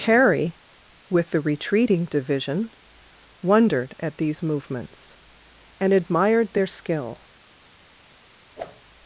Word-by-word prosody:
Harry 225 -9 +5 0.6
with 170 -2 +2
the 165 - +1
retreating 175 +6 +1
division 145 - -3 0.7
wondered 200 - +3
at 155 -2 -6
these 155 +2 -3
movements 140 -6 -6 0.6
and 195 0 +1
admired 195 +4 +3
their 195 -2 +1
skill. 155 -9 -5
170 Hz, 85 wpm, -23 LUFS, 150-200 Hz, 0.7 s, Harry